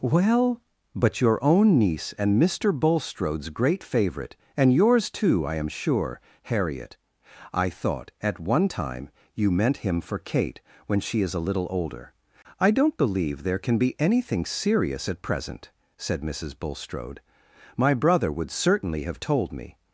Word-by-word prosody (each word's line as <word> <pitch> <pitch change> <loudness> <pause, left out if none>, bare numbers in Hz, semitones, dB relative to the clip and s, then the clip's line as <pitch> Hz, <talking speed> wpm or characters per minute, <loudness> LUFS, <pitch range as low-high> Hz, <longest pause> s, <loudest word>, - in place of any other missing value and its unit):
"Well, 230 - +3 0.3
but 115 0 +1
your 115 -3 +5
own 180 +4 +6
niece 90 - 0
and 100 0 +2
Mister 185 +5 +3
Bulstrode's 130 - -1
great 135 - 0
favorite, 105 -7 -2 0.2
and 130 -2 +6
yours 220 - +5
too, 95 - +1
I 80 +2 -3
am 75 0 -3
sure, - - -2 0.2
Harriet! 80 - -4 0.6
I 90 0 +1
thought, - - -5
at - - -3
one 115 - +2
time, 70 - -7 0.2
you 105 -2 +1
meant 110 +9 +1
him 85 -3 0
for - - -6
Kate, - - -3 0.3
when 100 -1 +1
she 110 +1 -1
is 95 -1 -2
a 85 -2 -3
little 95 -2 -1
older." 80 -9 -6 0.5
"I 195 +2 +6
don't 285 +7 +2
believe 90 - -1
there 95 +1 -1
can 115 +5 +1
be 125 +2 +1
anything 230 +11 +1
serious 205 - -1
at - - -5
present," - - -6 0.3
said 70 - -4
Missus 75 -1 -6
Bulstrode. - - -9 0.5
"My 135 +3 +4
brother 165 +7 +3
would - - -6
certainly 130 - +1
have - - -7
told - - -1
me." - - -12
110 Hz, 160 wpm, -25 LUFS, -, 0.6 s, own